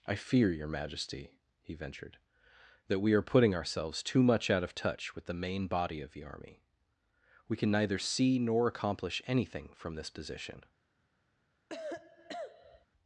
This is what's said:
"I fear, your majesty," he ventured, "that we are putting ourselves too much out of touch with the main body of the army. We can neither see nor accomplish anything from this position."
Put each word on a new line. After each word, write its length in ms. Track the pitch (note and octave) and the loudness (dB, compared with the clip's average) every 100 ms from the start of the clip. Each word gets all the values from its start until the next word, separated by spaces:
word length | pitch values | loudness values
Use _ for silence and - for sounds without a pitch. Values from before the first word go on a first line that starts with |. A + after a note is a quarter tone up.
| - | -4
"I 80 | |
fear, 360 | G2+ - B2+ G#2 | -6 2 4 4
your 160 | D#2+ D2+ | 2 -4
majesty," 680 | D2 D2+ C#2 - - - _ _ _ | -6 -6 -8 -8 -10 -12 _ _ _
he 140 | - | -16
ventured, 420 | D#2 C#2 - - - _ _ _ _ - _ _ | -10 -10 -10 -16 -16 _ _ _ _ -20 _ _
"that 140 | F#2+ | 2
we 120 | G#2+ | 4
are 80 | G#2 | 4
putting 320 | - B2+ A#2 | 6 6 6
ourselves 480 | F2 - - D#2+ - | 4 -4 -4 -4 -6
too 220 | - C3 | 2 6
much 260 | B2 A2+ - | 6 4 2
out 140 | F#2+ | 2
of 100 | F2+ | 0
touch 400 | - G2 - - | -2 -4 -4 -10
with 120 | - | -12
the 80 | - | -10
main 340 | F2 F2+ F#2+ F#2 | -6 -4 -4 -2
body 340 | F2+ F2 D#2 | -2 -2 -6
of 120 | C#2+ | -10
the 100 | D2 | -12
army. 400 | D2 - - - _ _ _ _ _ _ _ _ - | -14 -14 -16 -20 _ _ _ _ _ _ _ _ -8
We 100 | A2 | 0
can 120 | G#2+ | 2
neither 300 | G#2 G#2 F#2+ | 2 2 -2
see 400 | - - C3 B2+ | -2 2 2 4
nor 280 | A#2 A2+ A#2+ | 2 2 2
accomplish 540 | - G#2 G2 F2+ - - | 0 -2 -2 -4 -6 -2
anything 460 | B2+ G2+ E2 D2 | -2 -2 -8 -12
from 200 | - F2 | -12 -10
this 140 | D#2 D#2 | -10 -10
position." 560 | - D2+ - - - - _ _ _ _ _ _ _ _ _ _ D#4+ D5 D#4+ - - - F5 D4 - - - _ _ | -12 -10 -10 -12 -14 -20 _ _ _ _ _ _ _ _ _ _ -12 -10 -10 -14 -20 -14 -12 -12 -16 -20 -20 _ _